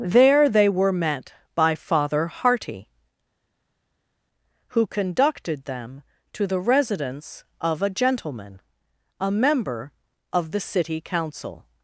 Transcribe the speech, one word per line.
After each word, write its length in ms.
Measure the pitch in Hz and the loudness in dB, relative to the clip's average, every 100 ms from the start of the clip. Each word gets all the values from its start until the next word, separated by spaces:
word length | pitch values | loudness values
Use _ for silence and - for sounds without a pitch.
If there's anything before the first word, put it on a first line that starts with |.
There 460 | 190 220 262 285 294 | 4 6 6 6 4
they 180 | 214 202 | 6 4
were 240 | 180 196 | 2 0
met 420 | 185 160 139 - - _ | 0 -2 -4 -8 -20 _
by 220 | - 160 | 0 2
Father 500 | 156 - 160 147 151 | 0 0 0 2 0
Harty, 640 | 165 - 247 247 - 101 - _ _ _ _ _ _ _ _ _ _ _ _ _ _ _ _ _ _ | -2 0 2 2 -4 -12 -14 _ _ _ _ _ _ _ _ _ _ _ _ _ _ _ _ _ _
who 180 | 226 220 | 0 0
conducted 800 | - 185 175 285 - - 143 139 | -2 -2 2 0 0 -8 -6 -6
them 380 | 127 120 131 _ _ _ | -8 -10 -14 _ _ _
to 120 | - 196 | -6 -4
the 140 | 185 | -2
residence 840 | 196 269 254 180 135 135 - - _ _ | 2 2 0 -4 -4 -6 -14 -20 _ _
of 220 | 165 160 | -4 -2
a 80 | 202 | -2
gentleman, 720 | 185 254 254 160 123 101 95 _ _ _ _ _ _ | 0 0 0 -6 -10 -12 -18 _ _ _ _ _ _
a 140 | 196 | -4
member 600 | 202 262 294 156 117 139 _ _ _ _ | 0 0 0 -2 -6 -8 _ _ _ _
of 220 | 180 165 | -4 -2
the 80 | 196 | -8
City 400 | - 190 165 160 | -4 -4 -2 -6
Council. 640 | - 175 160 - 104 - _ _ | -4 -4 -4 -8 -12 -12 _ _